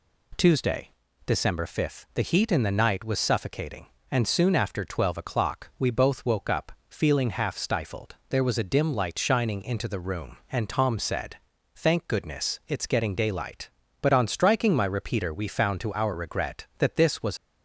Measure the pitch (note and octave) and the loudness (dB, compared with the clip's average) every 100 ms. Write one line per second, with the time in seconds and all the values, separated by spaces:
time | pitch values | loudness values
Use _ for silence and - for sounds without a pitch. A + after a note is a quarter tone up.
0 | _ _ _ - F3 D#3 - D#2+ - _ | _ _ _ 2 4 4 2 -4 -8 _
1 | _ _ - A2+ G#2+ E2+ E2 - E2 - | _ _ -2 0 0 -2 -4 -2 -4 -6
2 | - - A2+ F3 A3 D#3+ G#2+ G2 A2+ G2 | -8 -4 0 0 2 2 2 2 2 0
3 | A2 G#2 - A#2 - - D#2 D#2+ - _ | -2 -2 0 0 0 -8 -10 -10 -18 _
4 | _ C3 A2+ - F3+ E3+ G2+ - F#2+ - | _ 0 0 2 2 2 0 -4 -6 0
5 | F#2+ F2 - B2 F2 - - _ B2+ A2+ | 0 -2 -4 0 0 -4 -16 _ 0 4
6 | C3+ C3+ B2 A2 - E2+ - - _ - | 2 2 -2 -2 0 -2 -4 -20 _ 0
7 | D3+ C#3+ B2+ G2+ G#2 - - F#2 - - | 2 4 2 0 -2 -4 -4 -4 -4 -12
8 | - - _ C3+ B2+ A#2 F#2+ C#3 D#3 A#2 | -14 -20 _ 0 2 0 0 0 2 0
9 | F2+ - - B2 A#2 G2+ G2 A#2 G#2 F#2+ | -2 -2 0 2 2 -4 -4 -4 -4 -4
10 | F2+ F2+ C2 A#1 _ B2 G#2+ - C3 A2 | -4 -6 -6 -14 _ -4 -2 0 0 0
11 | - C2 - - _ _ _ - D#3+ E3+ | -4 -4 -6 -16 _ _ _ -2 0 0
12 | - G#2+ E2 C#2+ - - - D3 - A#2+ | 0 -4 -4 -6 -6 -8 -6 -6 0 0
13 | G#2+ F#2 A2 F#2 - - - _ _ _ | 0 0 -2 -2 -6 -12 -20 _ _ _
14 | C#3+ C3+ A2 - F#3 A3 A3+ C#3+ G2 G2 | 2 4 2 4 4 4 4 4 2 0
15 | - A#2 F2 D#2+ G#2+ - G#2 F#2+ A2 G2+ | 0 -2 -2 -4 -4 0 0 0 -4 -2
16 | A2 E2+ E2+ G2 D2 - - _ D3 - | -2 -2 -4 -4 -4 -6 -18 _ 0 2
17 | D#3+ - A2 - _ _ | 2 2 -4 -6 _ _